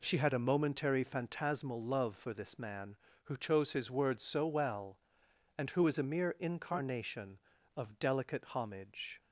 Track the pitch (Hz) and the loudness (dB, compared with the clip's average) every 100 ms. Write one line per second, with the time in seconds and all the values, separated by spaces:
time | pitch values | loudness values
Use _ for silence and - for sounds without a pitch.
0 | - 165 147 131 123 143 147 143 147 135 | 2 4 4 4 4 4 4 2 2 2
1 | 123 135 120 - 147 147 139 120 113 135 | 2 -2 -4 -2 -2 -2 -4 -4 0 2
2 | 120 98 - 101 98 - 113 101 101 101 | 0 -2 -8 -6 -8 -8 -6 -6 -8 -12
3 | - - - 135 - 156 147 143 117 127 | -20 -20 -8 -4 4 4 4 -2 -2 2
4 | 139 127 - 147 160 151 139 104 98 95 | 2 2 0 0 2 2 0 -2 -8 -14
5 | _ _ _ _ _ - 139 180 170 143 | _ _ _ _ _ -6 -2 4 4 4
6 | 135 160 180 - 170 170 - 170 135 123 | 0 0 0 0 -2 -2 -2 -2 0 -2
7 | 107 - 98 95 _ _ _ - 110 104 | -4 -6 -10 -14 _ _ _ -8 -8 0
8 | 139 135 127 135 - 131 113 98 98 - | 2 2 0 -6 -4 -4 -4 -6 -10 -10
9 | - - _ | -12 -12 _